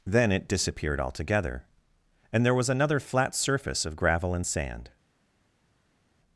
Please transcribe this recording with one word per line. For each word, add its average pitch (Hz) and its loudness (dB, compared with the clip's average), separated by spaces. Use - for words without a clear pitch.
Then 110 4
it 95 2
disappeared 78 -2
altogether, 71 -4
and 117 2
there 123 4
was 123 0
another 139 2
flat 127 -2
surface - -2
of 78 -6
gravel 85 2
and 87 -4
sand. 60 -6